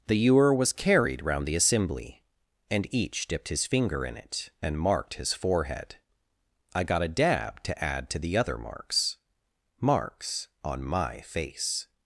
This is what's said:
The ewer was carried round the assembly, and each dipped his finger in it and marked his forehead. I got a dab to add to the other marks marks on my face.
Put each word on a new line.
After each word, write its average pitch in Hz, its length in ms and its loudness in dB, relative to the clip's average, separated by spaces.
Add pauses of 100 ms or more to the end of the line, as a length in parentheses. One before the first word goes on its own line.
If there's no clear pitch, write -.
The 110 100 4
ewer 131 360 6
was 127 200 2
carried 78 500 2
round 71 240 0
the 76 80 0
assembly, 85 680 0 (460)
and 104 220 0
each - 360 -2
dipped - 220 -6
his 76 160 -2
finger 92 400 0
in 60 120 -8
it - 320 -12 (120)
and 76 180 -2
marked 87 360 0
his - 180 -4
forehead. - 640 -2 (800)
I 92 100 0
got 85 200 2
a 85 40 0
dab 113 560 0
to - 220 -4
add 69 260 -4
to - 80 -4
the 85 180 -2
other 90 200 0
marks - 600 -4 (640)
marks - 680 0 (160)
on 67 200 -4
my 69 380 -2
face. - 640 -6 (180)